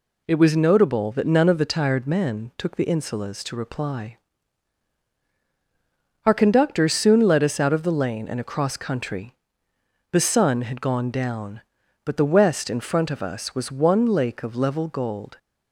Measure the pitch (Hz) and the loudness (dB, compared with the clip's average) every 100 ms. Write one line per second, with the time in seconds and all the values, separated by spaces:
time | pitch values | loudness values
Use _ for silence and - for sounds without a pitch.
0 | _ _ - 160 160 160 160 208 175 120 | _ _ -4 4 4 4 4 4 4 2
1 | 107 131 - 160 170 165 151 165 143 131 | -2 -2 2 4 4 2 0 0 0 0
2 | 127 180 160 107 113 - 180 - - 165 | -2 -2 -2 -4 -8 -8 -8 -4 -2 -2
3 | - 110 101 98 - 117 113 - 147 131 | -2 -8 -8 -10 -10 -8 -8 -6 -6 -6
4 | 110 - _ _ _ _ _ _ _ _ | -10 -16 _ _ _ _ _ _ _ _
5 | _ _ _ _ _ _ _ _ _ _ | _ _ _ _ _ _ _ _ _ _
6 | _ _ 220 208 208 202 196 - 160 - | _ _ 0 4 4 4 2 2 0 2
7 | 214 220 220 151 147 - 143 156 165 156 | 4 6 6 4 2 0 0 0 0 -2
8 | 127 110 110 120 117 - 135 - - 131 | -2 -4 -6 -8 -6 -4 -4 -4 -8 -8
9 | - 95 110 _ _ _ _ _ _ _ | -6 -8 -10 _ _ _ _ _ _ _
10 | _ 175 - 247 170 120 120 127 135 123 | _ -2 2 2 2 2 -4 -4 -2 -2
11 | 123 127 127 113 104 107 _ _ _ _ | -2 -4 -4 -6 -10 -14 _ _ _ _
12 | - 143 147 180 202 143 - 120 - 170 | -8 -2 4 6 4 2 -6 -6 -2 -2
13 | 160 143 92 87 - 131 120 135 160 202 | -2 -4 -8 -8 -8 -8 -8 0 2 4
14 | 233 190 120 - 120 120 135 147 160 143 | 2 0 -2 -4 -8 -2 -2 -2 -6 -6
15 | 120 104 104 - _ _ _ | -6 -8 -12 -20 _ _ _